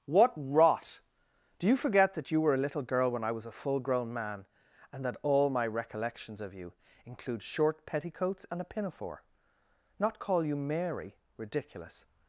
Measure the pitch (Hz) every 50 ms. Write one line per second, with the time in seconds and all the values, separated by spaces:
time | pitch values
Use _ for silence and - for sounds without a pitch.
0 | _ - 147 185 226 240 240 156 139 131 139 156 165 160 120 - - - - -
1 | _ _ _ _ _ _ _ _ _ _ _ _ 170 196 262 254 - 269 196 196
2 | 190 190 190 170 - - 160 156 156 156 139 131 135 143 - 156 131 - 131 127
3 | 127 127 120 120 110 110 117 113 107 113 - - - 143 139 139 123 131 127 123
4 | 120 113 120 120 110 107 104 98 98 _ _ _ _ _ _ _ - _ - 131
5 | 131 127 113 - - 147 139 139 143 143 135 123 117 113 107 113 113 - - 107
6 | 113 120 - - - - 107 101 107 95 95 95 87 87 _ _ _ _ _ _
7 | _ 120 120 - - - 120 107 - - - 165 151 156 156 - _ - - 151
8 | 143 170 - - 185 185 196 - - _ - 175 180 _ - 220 208 185 - -
9 | 104 90 73 - _ _ _ _ _ _ _ _ _ _ _ _ _ _ _ _
10 | 196 220 - _ - - 190 170 160 151 147 143 139 143 151 165 180 175 143 95
11 | 80 98 - _ _ _ _ - 113 107 - 147 - _ - 92 82 82 - -
12 | - _ _ _ _